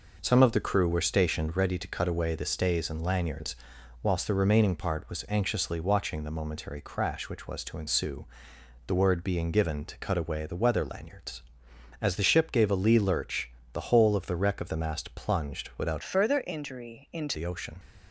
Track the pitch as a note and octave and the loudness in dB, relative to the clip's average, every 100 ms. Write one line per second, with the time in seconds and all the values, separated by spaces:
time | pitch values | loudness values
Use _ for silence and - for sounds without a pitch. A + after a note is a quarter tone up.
0 | - - - B2+ B2+ A2 - G2 F2 E2+ | -20 -12 4 6 6 4 2 2 4 2
1 | - G#2 F2+ - D#2 F2 F#2+ F2+ - - | 2 2 2 2 -2 0 0 -2 -6 -2
2 | F2 E2+ E2 D#2+ D2+ - F#2 E2+ - D#2+ | 0 0 0 -2 -4 0 0 0 -2 -4
3 | E2+ F#2 E2+ D2 - - - - - - | 0 0 0 -4 -8 -12 -16 -20 -20 -4
4 | G#2+ F2+ - G2 G2 A2 G#2 E2+ F2 D#2 | 0 0 2 2 6 6 4 2 -2 -4
5 | - F2+ - G#2 G2 G2 - E2+ F2 G2+ | -4 -12 -2 0 0 -2 -2 -2 2 2
6 | - D#2 D2+ D#2 D#2 D#2 - D2 - - | 0 -6 -4 -4 -4 -6 -8 -10 -8 -4
7 | G2 D2+ - - - - - D#2+ D#2 - | -4 -4 -10 -10 -8 -10 -8 -8 -4 -2
8 | D#2+ C#2 - - - - - - - F#2 | -2 -6 -12 -18 -20 -20 -20 -20 -2 2
9 | F#2+ F2 F#2 E2+ E2 G#2 F2 D2 D2 - | 4 2 0 0 2 2 2 -2 -6 -10
10 | - F2+ D#2+ D#2 D#2 F2 A#2+ F#2+ D2 - | -2 -2 0 -4 -4 0 2 2 -2 -6
11 | - - - - - - - - - - | -12 -14 -14 -14 -18 -20 -20 -20 -20 -4
12 | A2 F2+ G2+ D#3+ D#3+ B2 G#2 F#2+ G#2 A#2 | -2 0 2 2 2 2 2 4 4 4
13 | G2 D#2+ C2 - - - - - - A#2+ | 4 0 -2 -8 -8 -14 -10 -10 4 6
14 | A2 G#2 - E2+ G2+ - - D#2+ D#2+ D#2 | 6 4 -2 0 0 -2 -4 -2 -2 -4
15 | - - - F#2 D2 D2 - - D#2+ D2+ | -8 -8 -2 -2 -2 -8 -12 -4 -2 -2
16 | - F#3+ A3 C#4+ - D#3 C#3+ B2+ A#2+ A#2 | -2 0 2 0 -2 -8 -8 -10 -12 -14
17 | - E3 D3+ D#2 F2 F2+ - D2+ - - | -12 -6 -4 -4 -4 -6 -10 -12 -18 -20
18 | - | -20